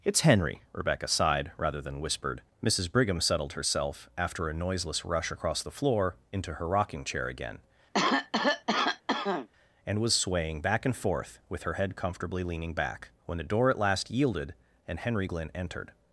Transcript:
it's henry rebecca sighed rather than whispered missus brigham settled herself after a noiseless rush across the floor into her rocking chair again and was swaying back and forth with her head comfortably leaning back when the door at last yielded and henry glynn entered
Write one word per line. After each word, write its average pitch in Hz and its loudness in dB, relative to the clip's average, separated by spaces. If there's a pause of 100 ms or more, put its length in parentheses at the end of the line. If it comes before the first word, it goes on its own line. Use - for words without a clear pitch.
it's - 4
henry 92 6 (100)
rebecca 71 0
sighed 73 4
rather 76 0
than 69 -6
whispered 71 -4 (180)
missus 101 0
brigham 98 2
settled 76 0
herself 71 -2
after 85 -2
a 76 -4
noiseless 85 -2
rush 82 0
across 80 -2
the - -8
floor 104 2 (160)
into 90 -4
her 82 -4
rocking 90 0
chair 65 -2
again 64 -8 (2250)
and 104 0
was 113 2
swaying 80 0
back 101 2
and 127 2
forth - -2 (100)
with 87 -6
her 82 -2
head 95 0
comfortably 90 -4
leaning 82 -4
back - -4 (160)
when 85 -4
the 80 -4
door 113 4
at 107 -2
last 98 2
yielded 101 0 (340)
and 85 -4
henry 107 0
glynn 82 -4
entered 87 -8 (180)